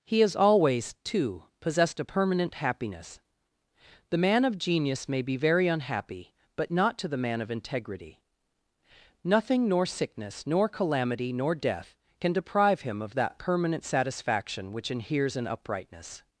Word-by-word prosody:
He 225 0 +3
is 210 -5 +5
always, 160 - +5
too, - - -2
possessed 170 0 +2
a - - -3
permanent 185 -3 0
happiness. 105 - -5 0.9
The 170 - 0
man 205 +9 +5
of 245 -7 0
genius 155 -6 0
may 135 -1 -1
be 130 +1 -3
very 165 +6 +4
unhappy, 125 - -4 0.2
but - - -3
not 190 +7 +3
to 185 - -3
the 145 -5 -4
man 120 -2 -2
of 115 - -7
integrity. 110 - -7 1.0
Nothing 225 +6 +3
nor 180 -2 +3
sickness, 110 - -6
nor 185 +8 +3
calamity, 125 - -1
nor 130 +6 0
death, 150 - -4 0.2
can 175 0 +1
deprive 200 +2 +3
him 110 -5 -6
of 110 0 -9
that 130 -2 -1
permanent 175 -3 -1
satisfaction 130 -7 -2
which 115 +4 -5
inheres 135 +2 -1
in 120 -2 -3
uprightness. 95 -7 -8
150 Hz, 150 wpm, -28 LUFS, 120-180 Hz, 1.0 s, is